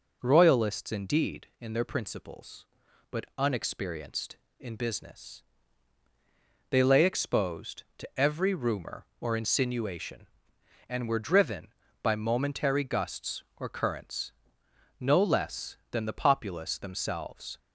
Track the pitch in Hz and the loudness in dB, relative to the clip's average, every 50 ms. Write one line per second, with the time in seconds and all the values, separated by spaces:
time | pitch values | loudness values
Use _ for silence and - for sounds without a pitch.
0 | _ _ _ _ - 120 135 165 180 170 139 123 110 104 - - - - 113 101 | _ _ _ _ 2 6 8 8 10 8 8 6 4 0 -2 -6 -6 -6 -6 -6
1 | 98 92 143 160 147 98 73 - - _ _ _ 120 113 110 113 120 - - 127 | -2 0 0 0 0 0 -4 -8 -14 _ _ _ -10 -4 -2 -2 -2 -2 -4 -6
2 | 107 - - 95 _ - - 50 - - - - - _ _ _ _ _ _ _ | -6 -4 -10 -10 _ -10 -14 -14 -14 -18 -18 -20 -20 _ _ _ _ _ _ _
3 | _ _ - 117 - _ _ - 135 143 135 113 - - - - 98 90 85 78 | _ _ -6 -6 -6 _ _ 0 0 0 0 -2 -4 -6 -6 -6 -6 -4 -4 -6
4 | 73 - - - - - - _ _ _ _ _ 139 123 113 107 120 117 110 - | -8 -8 -8 -8 -8 -8 -14 _ _ _ _ _ -12 -12 -6 -4 -4 -4 -4 -6
5 | 80 73 - - - - - - _ _ _ _ _ _ _ _ _ _ _ _ | -10 -12 -18 -18 -18 -18 -18 -20 _ _ _ _ _ _ _ _ _ _ _ _
6 | _ _ _ _ _ _ _ _ _ _ _ _ _ _ - 131 131 131 135 139 | _ _ _ _ _ _ _ _ _ _ _ _ _ _ 2 4 6 6 6 6
7 | 165 185 - - - - - 110 98 90 82 87 92 - - - - _ _ - | 6 4 2 -2 -4 0 2 2 2 0 -4 -6 -10 -12 -14 -14 -20 _ _ -14
8 | - - _ - 135 151 151 156 180 202 196 156 123 117 110 98 82 - - - | -14 -10 _ 0 0 0 2 0 0 0 0 0 0 0 0 0 -4 -8 -12 -12
9 | - _ _ _ - 117 113 113 113 - - - 131 123 123 120 110 101 90 82 | -14 _ _ _ -4 -2 -2 -2 -2 -2 0 0 0 0 0 -2 -4 -4 -6 -8
10 | - - - - 101 _ _ _ _ _ _ _ _ _ _ - - - 123 123 | -10 -12 -12 -16 -20 _ _ _ _ _ _ _ _ _ _ -20 -10 -6 -4 -4
11 | 123 113 113 113 107 - 165 202 185 127 104 82 85 - _ _ _ _ _ _ | -2 0 0 -2 2 6 6 6 6 4 0 -8 -8 -14 _ _ _ _ _ _
12 | - 110 110 107 104 113 117 127 135 143 143 - - 139 135 143 139 127 127 104 | 0 0 0 2 2 0 2 2 0 -2 -2 0 0 0 0 0 0 0 -2 -2
13 | 90 - - - - - - - _ _ _ - 131 120 - - - 101 82 73 | -2 -2 -6 -10 -8 -8 -8 -8 _ _ _ -10 -10 -8 -4 -2 -2 0 -2 -4
14 | - - - - - - _ _ _ _ _ _ _ _ _ _ _ _ _ _ | -10 -10 -10 -10 -10 -12 _ _ _ _ _ _ _ _ _ _ _ _ _ _
15 | 127 131 143 180 202 190 139 101 80 73 - - - - - _ _ _ - 117 | 2 4 4 4 6 4 2 2 2 -2 -8 -12 -12 -12 -14 _ _ _ -4 -2
16 | 110 110 - - - 147 135 - - 98 87 82 80 - - - - 95 92 - | -2 -2 -6 4 4 4 4 4 0 -6 -6 -6 -6 -6 -8 -6 -8 -8 -8 -6
17 | - - 92 85 76 - - - - - - _ _ _ | -4 -4 -4 -4 -6 -8 -10 -12 -14 -14 -14 _ _ _